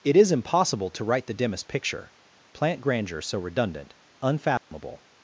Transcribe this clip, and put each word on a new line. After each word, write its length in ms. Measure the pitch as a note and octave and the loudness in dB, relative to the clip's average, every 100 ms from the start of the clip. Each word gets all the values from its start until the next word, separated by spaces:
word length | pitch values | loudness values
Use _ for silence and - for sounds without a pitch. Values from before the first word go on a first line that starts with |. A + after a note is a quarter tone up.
It 140 | D3 D#3 | 6 6
is 140 | G#3 | 8
impossible 580 | D3 - F3 - A2 F#2 | 4 2 2 2 0 -4
to 120 | - | -4
write 240 | A2 C3 - | -2 -2 -2
the 60 | |
dimmest 360 | G#2+ A#2+ F#2 - | -4 -2 -4 -6
picture 440 | C#3 - - G2 _ _ _ _ | -6 -4 -8 -12 _ _ _ _
plant 260 | - D3+ C#3+ | -4 -2 0
grandeur 400 | C3+ A#2+ G2 D#2+ | -2 0 -2 -6
so 180 | - G#2 | -6 -6
redundant, 560 | F2+ F2 A2 D2 C#2 - _ _ | -4 -2 -2 -4 -14 -20 _ _
unfathomable. 800 | C3 D3 - B2+ _ D#2 - - _ _ | -2 0 0 -2 _ -14 -12 -14 _ _